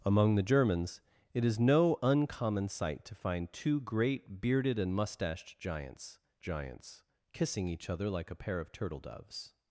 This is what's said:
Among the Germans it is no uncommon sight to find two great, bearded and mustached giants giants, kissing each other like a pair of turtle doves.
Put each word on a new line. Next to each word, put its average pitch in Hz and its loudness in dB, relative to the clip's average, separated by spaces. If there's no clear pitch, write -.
Among 104 6
the 101 4
Germans 101 2
it 120 0
is 113 2
no 151 6
uncommon 123 0
sight 80 -6
to 104 -14
find 87 -4
two 147 0
great, 110 -2
bearded 127 2
and 92 0
mustached - -4
giants 76 -8
giants, 73 -8
kissing 104 -2
each 85 -6
other 95 -2
like 90 -4
a 87 -10
pair 92 -4
of 76 -10
turtle 78 -6
doves. - -14